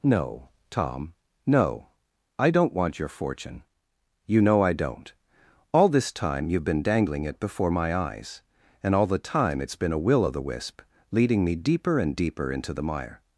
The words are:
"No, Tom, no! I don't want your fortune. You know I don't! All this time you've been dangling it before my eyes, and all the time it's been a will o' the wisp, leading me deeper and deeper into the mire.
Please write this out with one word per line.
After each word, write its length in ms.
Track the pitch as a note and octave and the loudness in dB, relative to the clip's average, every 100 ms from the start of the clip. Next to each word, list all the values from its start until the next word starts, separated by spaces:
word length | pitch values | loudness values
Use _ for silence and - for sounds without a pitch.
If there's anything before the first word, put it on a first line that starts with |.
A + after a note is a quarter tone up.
"No, 460 | C#3+ G#2+ B1+ A1+ - _ _ | 4 2 0 -10 -18 _ _
Tom, 420 | - C#2+ B1+ D#2 _ _ _ | -4 -4 -6 -12 _ _ _
no! 440 | - C#3 E2 A1+ - _ _ _ _ - | 2 4 2 -2 -14 _ _ _ _ 0
I 100 | C#3+ | 2
don't 240 | E3+ F3 | 4 2
want 240 | F2+ F2 - | 0 -2 -2
your 120 | D2+ | -10
fortune. 540 | - C#2 C2+ - - _ _ _ _ _ _ | -6 -8 -8 -12 -16 _ _ _ _ _ _
You 160 | - A2 | 0 4
know 220 | G#2 G#2+ | 6 6
I 100 | F#2 | 4
don't! 400 | D#2+ D2 A1+ - _ _ _ _ _ _ | 0 -4 -6 -18 _ _ _ _ _ _
All 160 | D#3 G3 | 4 4
this 220 | C#3+ - | 4 0
time 380 | - E2+ C#2 D#2+ | -4 -2 -2 -2
you've 140 | F2 | -2
been 200 | D#2 D#2 | 0 0
dangling 400 | E2 A2+ F#2 D2 | 2 2 2 -2
it 160 | D2+ - | -6 -6
before 320 | G#2 - F2+ | -8 -2 0
my 240 | F2 E2 | 0 -2
eyes, 460 | F2+ D#2+ G#1+ - - _ _ _ _ | -2 -4 -8 -16 -18 _ _ _ _
and 140 | G2 | 0
all 120 | G2 G#2 | 2 2
the 120 | F#2+ | 0
time 420 | - D#3 G#2+ C#2 | -2 -2 0 -2
it's 140 | C2+ | -6
been 180 | - F2 | -4 -4
a 60 | D#2+ | 0
will 260 | F2+ C#3 | 2 2
o' 80 | E2 | 2
the 120 | C#2 | -2
wisp, 400 | C2+ A#1 - - _ _ _ | -6 -8 -12 -16 _ _ _
leading 320 | A2 A#2+ G#2+ | 0 2 2
me 140 | F2 E2+ | 2 0
deeper 420 | G2+ E3+ F3+ D#3 | 0 0 0 0
and 160 | D#2+ | 0
deeper 380 | C#2+ E2 - C2+ | -2 -4 -2 -4
into 200 | C2+ - | -4 -6
the 100 | C#2+ | -6
mire. 380 | D#2 D2+ A#1+ - _ | -4 -6 -10 -16 _